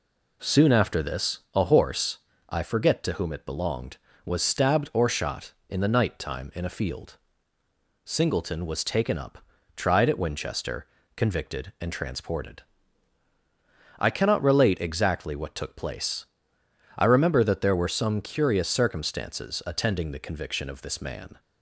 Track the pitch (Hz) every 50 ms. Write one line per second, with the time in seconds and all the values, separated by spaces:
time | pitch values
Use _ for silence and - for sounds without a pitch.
0 | _ _ _ _ _ _ _ _ - - - 139 156 147 123 110 101 - - 82
1 | 73 73 78 92 - - - - _ _ _ 98 92 90 151 135 78 65 - -
2 | - - - - _ _ _ _ _ _ - 85 82 - - 110 - 165 131 -
3 | - 92 87 - 90 80 76 - _ - 69 76 87 87 69 62 62 65 - _
4 | _ _ _ _ _ - 90 87 - - - - 135 135 147 160 143 - - 113
5 | 120 117 - - 87 73 67 - - - _ _ _ _ 95 92 98 104 113 123
6 | 113 80 - _ - 76 67 64 67 69 - 87 87 90 - - 104 87 64 50
7 | 52 - - _ _ _ _ _ _ _ _ _ _ _ _ _ _ _ _ _
8 | _ - - - 165 165 120 85 - - 85 80 87 80 78 - - - - 110
9 | - - 104 76 65 - _ - - _ _ _ _ _ _ - - 92 87 98
10 | 117 139 156 - 92 80 76 - - - - - - - 60 58 - _ _ _
11 | _ _ _ - 120 110 87 82 - _ - 67 - 95 _ _ 87 85 - -
12 | 78 64 62 - - - 82 78 58 - - - _ _ _ _ _ _ _ _
13 | _ _ _ _ _ _ _ _ _ _ _ _ _ _ _ _ _ - - -
14 | - 113 - - 190 202 214 - - 139 139 139 135 104 90 - 87 85 80 82
15 | 107 95 87 - - 80 73 71 76 73 _ - 76 - _ - - 76 62 -
16 | - - - - - _ _ _ _ _ _ _ _ _ _ _ _ _ - -
17 | 95 113 123 131 156 175 156 131 110 104 98 - - 98 98 87 87 85 - -
18 | 113 110 107 104 - - - - 151 139 107 95 85 - - - 123 113 - -
19 | 76 - - - 55 - - - - - - - - - - - - 110 98 85
20 | 82 78 71 - - - 82 73 73 - - - 71 69 69 - - 71 - -
21 | 71 67 60 - - - - - _ _ _ _